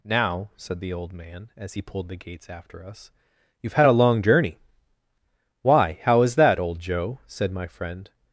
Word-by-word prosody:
"Now," 105 -4 -2
said 90 -1 -10
the 95 0 -8
old 85 0 -10
man, 90 +5 -17
as 100 -2 -14
he 100 - -9
pulled 95 -2 -11
the 95 - -11
gates 85 -2 -17
after 90 +1 -17
us, 100 +3 -19 0.5
"you've 115 - -9
had 150 -1 +6
a - - +8
long 120 -2 +4
journey." 110 +3 +3 1.0
"Why, - - +3
how 120 -1 +4
is 120 0 +1
that, 155 -1 +5
Old 85 -1 -5
Joe?" 90 +8 -6
said 100 -2 -5
my 90 -1 -8
friend. 90 +3 -12
95 Hz, 185 wpm, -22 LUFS, 90-115 Hz, 1.0 s, a